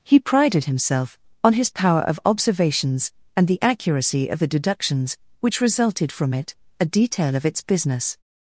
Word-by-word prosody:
He 285 Hz, 0 st, +7 dB
prided 270 Hz, -, +2 dB
himself 130 Hz, -1 st, -1 dB, 0.3 s
on 225 Hz, 0 st, +7 dB
his 245 Hz, 0 st, +1 dB
power 175 Hz, -4 st, +2 dB
of 160 Hz, 0 st, -3 dB
observations 175 Hz, -, +1 dB, 0.2 s
and 185 Hz, -2 st, +4 dB
the 185 Hz, 0 st, -1 dB
accuracy 145 Hz, -, +1 dB
of 155 Hz, -, -3 dB
the 160 Hz, -, +1 dB
deductions 145 Hz, -4 st, -2 dB, 0.2 s
which 240 Hz, 0 st, -1 dB
resulted 215 Hz, -, +1 dB
from 135 Hz, -5 st, -3 dB
it 135 Hz, +5 st, -6 dB, 0.2 s
a 180 Hz, -, +2 dB
detail 175 Hz, -, 0 dB
of 135 Hz, -, -3 dB
its 155 Hz, -, -1 dB
business. 145 Hz, -, -1 dB
165 Hz, 165 wpm, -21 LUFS, 140-215 Hz, 0.3 s, He